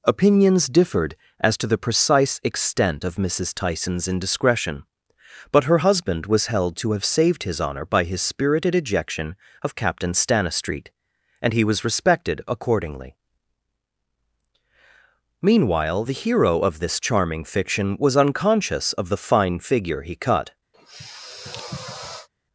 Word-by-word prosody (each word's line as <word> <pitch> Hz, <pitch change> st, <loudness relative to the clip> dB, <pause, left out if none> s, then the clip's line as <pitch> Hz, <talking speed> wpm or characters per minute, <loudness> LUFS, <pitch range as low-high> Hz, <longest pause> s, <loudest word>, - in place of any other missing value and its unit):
Opinions 195 Hz, -4 st, +5 dB
differed 125 Hz, -, +1 dB, 0.2 s
as 110 Hz, -1 st, +2 dB
to 120 Hz, -, -4 dB
the 110 Hz, 0 st, +1 dB
precise 135 Hz, +5 st, +3 dB
extent 75 Hz, +4 st, -1 dB
of 90 Hz, 0 st, -6 dB
Missus 90 Hz, -2 st, -2 dB
Tyson's 90 Hz, 0 st, -4 dB
indiscretion; 95 Hz, -, -1 dB, 0.7 s
but 145 Hz, -1 st, +5 dB
her 170 Hz, +1 st, +4 dB
husband 170 Hz, -, 0 dB
was 110 Hz, 0 st, +2 dB
held 90 Hz, -7 st, -2 dB
to 110 Hz, -, -2 dB
have 100 Hz, -2 st, -3 dB
saved 165 Hz, +1 st, +2 dB
his 90 Hz, -5 st, -5 dB
honor 70 Hz, 0 st, -4 dB
by 90 Hz, -, +1 dB
his 90 Hz, +1 st, -5 dB
spirited 155 Hz, +6 st, 0 dB
ejection 85 Hz, -, -3 dB, 0.3 s
of -, -, -4 dB
Captain 90 Hz, -1 st, -3 dB
Stanistreet, -, -, 0 dB, 0.5 s
and 120 Hz, -, +1 dB
he 115 Hz, 0 st, +2 dB
was 105 Hz, -3 st, 0 dB
respected 115 Hz, -2 st, +1 dB
accordingly. 70 Hz, -6 st, -4 dB, 2.3 s
Meanwhile 110 Hz, -, +2 dB
the 135 Hz, +4 st, -6 dB
hero 220 Hz, -, +2 dB
of 85 Hz, -5 st, -1 dB
this 85 Hz, -, -2 dB
charming 80 Hz, -5 st, -1 dB
fiction 100 Hz, +7 st, -2 dB
was 145 Hz, -1 st, +2 dB
unconscious 185 Hz, +10 st, +2 dB
of -, -, -6 dB
the -, -, -4 dB
fine 90 Hz, -2 st, +2 dB
figure 100 Hz, -4 st, -2 dB
he -, -, -11 dB
cut. -, -, -2 dB
105 Hz, 130 wpm, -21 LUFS, 85-145 Hz, 2.3 s, Opinions